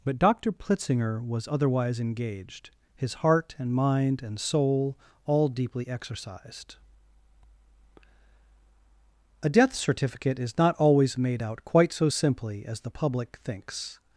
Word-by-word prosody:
But 135 Hz, -3 st, -3 dB
Doctor 220 Hz, +3 st, +4 dB
Plitzinger 125 Hz, -, -1 dB
was 115 Hz, -1 st, -5 dB
otherwise 130 Hz, -5 st, 0 dB
engaged, 115 Hz, -5 st, -7 dB, 0.2 s
his 130 Hz, -5 st, -5 dB
heart 165 Hz, 0 st, +2 dB
and 125 Hz, -1 st, -3 dB
mind 135 Hz, 0 st, +1 dB
and 105 Hz, -2 st, -9 dB
soul 135 Hz, 0 st, +1 dB, 0.3 s
all 150 Hz, +1 st, +3 dB
deeply 125 Hz, -1 st, -5 dB
exercised. 120 Hz, -4 st, -11 dB, 2.7 s
A 155 Hz, -, +2 dB
death 255 Hz, -, +6 dB
certificate 130 Hz, -1 st, -1 dB
is 120 Hz, -3 st, -6 dB
not 170 Hz, 0 st, +5 dB
always 140 Hz, -5 st, +5 dB
made 125 Hz, -2 st, -1 dB
out 110 Hz, +2 st, -8 dB
quite 170 Hz, 0 st, +5 dB
so 160 Hz, -3 st, +2 dB
simply 125 Hz, -8 st, -1 dB
as 110 Hz, -2 st, -9 dB
the 120 Hz, -, -10 dB
public 125 Hz, -4 st, -4 dB
thinks. -, -, -9 dB
130 Hz, 125 wpm, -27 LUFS, 120-150 Hz, 2.7 s, death